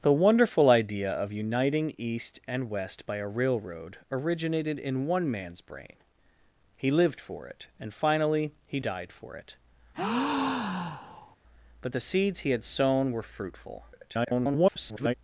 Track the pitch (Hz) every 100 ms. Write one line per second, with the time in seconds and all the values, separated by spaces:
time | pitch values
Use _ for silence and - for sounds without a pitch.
0 | 147 143 190 233 240 - 139 120 107 104
1 | 98 76 101 104 110 120 139 156 156 -
2 | 117 113 - - - 127 123 101 95 -
3 | - 104 104 110 131 120 98 82 82 120
4 | _ 131 156 170 165 160 156 151 135 131
5 | 143 180 165 107 90 87 - 69 - -
6 | _ _ _ _ _ _ _ _ 135 151
7 | 175 - - 78 64 - - _ 110 -
8 | 151 156 156 156 151 - _ 139 127 92
9 | 90 - - - - - _ _ _ -
10 | 202 240 285 277 269 254 208 180 170 147
11 | - - - - - - - - 127 127
12 | - 185 196 180 143 120 - - 135 135
13 | 135 117 - - 95 - - - - -
14 | - 117 120 123 131 143 185 - - 110
15 | 127 123